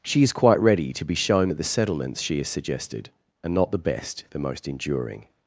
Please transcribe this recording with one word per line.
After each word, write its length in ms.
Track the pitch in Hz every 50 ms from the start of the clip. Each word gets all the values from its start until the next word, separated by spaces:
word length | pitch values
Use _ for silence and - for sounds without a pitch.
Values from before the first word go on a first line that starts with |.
| _
She 200 | - - 147 139
is 100 | 120 -
quite 260 | - - 120 107 -
ready 340 | 107 113 104 87 76 65 65
to 120 | - 82
be 100 | 76 87
shown 340 | - - - 104 95 92
that 100 | 92 82
the 60 | - 85
settlements 580 | - - 120 110 101 87 73 64 65 64 -
she 180 | - - 80
has 100 | 71 69
suggested 640 | - - - - - 69 65 - - - 55 52 - _ _ _ _ _ _ -
are 60 | 82
not 220 | 87 92 90 -
the 60 | -
best 480 | 90 80 82 64 57 - - - - - _
the 80 | - 73
most 280 | 71 67 64 - -
enduring. 600 | 73 69 67 - 73 71 65 60 55 50 52 - _ _ _ _